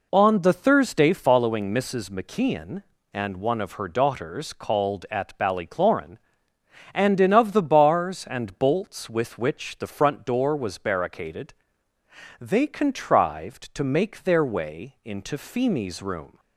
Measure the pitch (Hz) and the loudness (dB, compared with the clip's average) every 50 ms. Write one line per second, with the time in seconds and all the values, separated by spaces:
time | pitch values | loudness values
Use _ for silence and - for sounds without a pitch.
0 | _ _ - 190 202 214 220 202 160 185 175 - - 269 285 285 254 - - - | _ _ 2 4 4 4 4 4 4 2 2 4 2 4 4 4 2 0 2 4
1 | 147 151 196 - - 139 127 123 120 113 113 110 101 98 104 127 123 - - 120 | 4 4 2 2 4 4 4 4 4 0 -2 -2 -4 -2 -4 -4 -4 -4 -8 -8
2 | 101 95 98 95 92 - - - 254 262 117 82 78 87 139 196 _ _ _ _ | -8 -8 -10 -10 -10 -8 -6 -4 -2 -2 -4 -6 -8 -12 -14 -14 _ _ _ _
3 | _ _ - 101 101 101 95 90 98 117 117 110 101 90 - - 101 90 82 123 | _ _ -6 -6 -4 -4 -6 -4 -4 -2 -2 -2 -4 -8 -6 -10 -10 -4 0 2
4 | 135 143 131 - - - - - 117 - - _ - - 113 101 101 101 101 92 | 2 2 0 -4 -12 -10 -10 -12 -12 -12 -14 _ -4 -2 0 0 0 -2 -4 -6
5 | - - 107 101 92 - - - 107 98 95 90 87 - - - 175 220 202 107 | -8 -6 -6 -6 -6 -6 -6 -2 -2 -2 -2 -2 -6 -10 -4 0 2 2 2 0
6 | 76 80 90 _ _ _ _ _ _ _ _ _ _ _ _ - - - - 165 | -4 -12 -20 _ _ _ _ _ _ _ _ _ _ _ _ -20 -20 -8 -2 0
7 | 196 202 196 180 190 185 196 226 247 208 185 220 170 131 156 151 147 147 165 175 | 2 2 4 4 4 6 6 4 4 4 0 0 2 4 6 6 6 6 4 0
8 | 175 185 185 - - - 123 123 120 98 - _ 131 135 156 185 202 _ - - | -4 -6 -10 -12 -12 -8 -6 -6 -6 -8 -4 _ 0 0 0 0 -4 _ -14 -16
9 | - - 113 113 113 - - - 107 135 - - - - - _ 101 - - - | -16 -6 -4 -4 -4 -4 -6 -4 -4 -4 -4 -4 -12 -16 -12 _ -12 -12 0 2
10 | 147 143 135 98 - - 120 123 131 143 156 147 127 101 87 - _ 113 98 92 | 2 2 2 -2 -6 -4 -2 0 0 -2 -2 -4 -4 -6 -8 -4 _ -2 0 0
11 | 90 87 - - 87 80 80 95 139 - _ _ _ _ _ _ _ _ _ _ | -2 -4 -6 -10 -10 -10 -10 -12 -14 -14 _ _ _ _ _ _ _ _ _ _
12 | _ _ - - - - - _ 120 107 185 240 294 294 - - 302 285 262 - | _ _ -20 -20 -20 -20 -20 _ -4 0 2 2 2 0 -2 -2 -2 -2 -2 -4
13 | - - 139 107 90 78 76 78 80 101 - - - - _ - 139 131 135 160 | 0 4 4 4 4 2 -2 -10 -12 -14 -14 -16 -20 -16 _ -6 -4 0 0 0
14 | 214 208 - - _ 190 175 165 151 127 104 90 78 76 76 82 98 139 _ _ | -2 -2 -8 -8 _ 2 2 2 2 0 -2 -4 -4 -6 -10 -14 -16 -18 _ _
15 | _ 117 101 98 98 - 151 143 - - - 247 262 247 185 123 101 92 85 - | _ -12 -12 -10 -8 -10 -10 -10 -10 -8 -4 -2 0 0 0 -2 -4 -6 -8 -8
16 | 98 98 92 80 71 67 _ _ _ _ _ | -8 -8 -8 -8 -10 -16 _ _ _ _ _